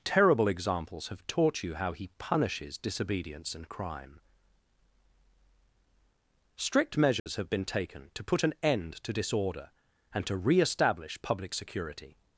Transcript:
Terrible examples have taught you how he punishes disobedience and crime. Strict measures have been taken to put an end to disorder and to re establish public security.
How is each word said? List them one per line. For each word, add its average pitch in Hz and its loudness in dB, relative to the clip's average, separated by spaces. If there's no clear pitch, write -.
Terrible 160 6
examples 87 -2
have - -10
taught - 2
you 82 -4
how 90 -2
he 92 -10
punishes 95 -2
disobedience 87 -4
and 80 -12
crime. 71 -8
Strict - 2
measures 135 2
have 101 -4
been 95 0
taken 80 -4
to - -10
put - 2
an 160 2
end 101 0
to - -6
disorder 98 -2
and 101 -2
to 101 -2
re 117 4
establish 104 0
public 95 -2
security. 78 -8